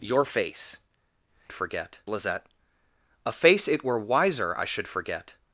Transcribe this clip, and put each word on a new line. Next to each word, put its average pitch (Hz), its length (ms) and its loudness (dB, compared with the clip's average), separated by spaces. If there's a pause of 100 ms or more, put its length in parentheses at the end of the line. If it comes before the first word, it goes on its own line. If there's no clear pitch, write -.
your 127 240 2
face - 520 -4 (760)
forget, 85 540 -8
Lisette; 98 380 -4 (800)
A 113 80 -2
face 185 360 6
it 147 140 0
were 123 160 0
wiser 123 580 0
I 90 80 -2
should - 220 -6
forget. 87 480 -8 (180)